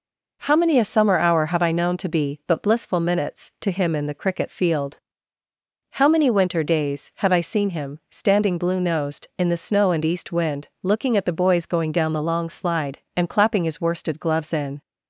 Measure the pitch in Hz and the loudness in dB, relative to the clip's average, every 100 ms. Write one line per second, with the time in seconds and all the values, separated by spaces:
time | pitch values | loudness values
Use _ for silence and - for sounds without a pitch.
0 | _ _ _ _ - 311 339 277 214 220 | _ _ _ _ 0 2 4 2 2 2
1 | 214 175 175 165 156 170 170 165 175 180 | 2 4 4 2 2 0 0 0 0 -2
2 | 175 160 143 147 - 165 202 233 - 175 | -2 0 -2 -4 -2 0 2 0 0 -2
3 | 170 175 143 - - _ 208 180 175 156 | 0 0 -4 -8 -20 _ -4 0 0 0
4 | 147 143 196 - 143 - 175 156 139 - | -4 -4 -4 -4 -6 -2 0 0 -4 -10
5 | _ _ _ _ _ _ _ _ _ - | _ _ _ _ _ _ _ _ _ 0
6 | 285 320 285 202 185 170 151 160 147 143 | 2 4 4 4 2 0 0 0 0 -4
7 | - - 185 180 165 208 202 170 139 147 | -10 -2 2 2 2 0 0 -2 -6 -10
8 | _ - - 202 208 175 180 185 180 165 | _ -2 2 2 2 0 0 0 0 0
9 | 143 - - - 175 170 - 202 196 165 | -2 -6 -14 -2 0 0 0 2 2 2
10 | 156 175 - 170 165 143 - _ 185 214 | 0 -2 -4 -2 -2 -4 -10 _ -2 -2
11 | 262 220 185 165 185 175 - 170 160 160 | 2 0 0 0 2 2 0 -2 0 0
12 | 160 156 156 170 165 - 180 165 143 139 | 0 -2 -2 -2 -4 -6 -4 -2 -4 -8
13 | _ - 175 - 214 196 165 - 170 170 | _ -4 -2 2 2 2 -2 -2 -2 -2
14 | - 151 170 160 156 156 143 139 _ _ | -4 -4 -2 -2 -2 -4 -4 -8 _ _